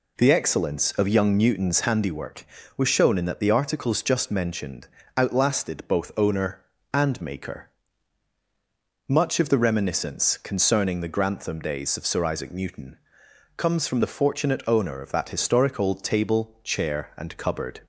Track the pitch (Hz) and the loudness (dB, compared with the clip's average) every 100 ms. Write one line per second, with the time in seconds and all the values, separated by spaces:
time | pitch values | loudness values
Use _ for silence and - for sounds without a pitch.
0 | _ - 123 165 - 110 80 73 - - | _ 2 4 6 2 -2 -2 -2 -2 0
1 | 98 107 104 101 113 98 92 85 - 110 | 2 4 4 4 2 2 0 0 0 0
2 | 101 76 67 - - - - - 131 - | 0 -4 -10 -12 -20 -20 -16 -4 0 4
3 | 165 95 87 - 104 113 139 151 120 107 | 4 4 0 0 2 2 0 -4 -2 -2
4 | - 127 - 101 87 82 69 62 - - | 0 0 0 -2 -2 -4 -10 -12 -18 -20
5 | - - 127 123 139 139 - 76 - 90 | -6 0 2 2 2 0 -6 -8 0 -2
6 | - - 104 98 95 - _ _ _ 143 | 0 0 2 2 -2 -6 _ _ _ 0
7 | 143 120 80 69 - - - _ _ _ | 0 -2 -6 -8 -10 -12 -14 _ _ _
8 | _ _ _ _ _ _ _ _ _ _ | _ _ _ _ _ _ _ _ _ _
9 | - 143 175 - 151 131 117 110 95 - | 0 2 2 0 2 4 4 2 0 -2
10 | 78 - - - - 98 - 110 95 90 | -6 -2 -2 -2 -6 -2 2 2 2 -2
11 | 85 101 98 101 - 80 78 71 67 - | -4 0 -2 -2 -6 -6 -6 -4 -4 -4
12 | - 92 82 78 67 87 92 - 67 - | -2 -2 -2 -4 -6 -6 -6 -6 -14 -16
13 | _ _ _ _ _ - 170 170 - 127 | _ _ _ _ _ -2 0 0 0 0
14 | 113 - 143 139 143 135 - 113 90 67 | 0 2 0 2 -2 -2 2 0 0 -6
15 | 69 82 - 92 - 123 135 - 98 92 | -4 -4 -4 -6 2 2 2 2 -2 0
16 | - 107 104 110 110 - - - 80 73 | 0 0 2 0 -2 -12 -8 -4 -2 -2
17 | 73 - 82 - 90 80 64 - | -6 -10 -12 -4 -4 -2 -6 -8